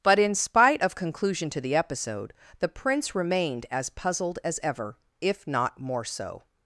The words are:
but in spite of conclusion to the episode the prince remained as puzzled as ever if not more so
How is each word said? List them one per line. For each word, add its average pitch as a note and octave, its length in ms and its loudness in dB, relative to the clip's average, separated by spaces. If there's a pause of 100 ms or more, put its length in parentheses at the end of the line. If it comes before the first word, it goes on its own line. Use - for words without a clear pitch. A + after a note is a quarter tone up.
but G3 160 6
in G#3 160 4
spite B3 480 4
of F#3 160 0
conclusion E3+ 560 -4
to C#3+ 100 -4
the B2+ 140 -2
episode A2+ 580 -2 (260)
the F3 100 0
prince - 460 -2
remained E3+ 560 0
as C3 180 -4
puzzled F3+ 560 -4
as D#3+ 180 -2
ever B2 360 -4 (220)
if F#3+ 260 -2
not B2+ 340 0
more B2+ 240 -4
so - 380 -10 (240)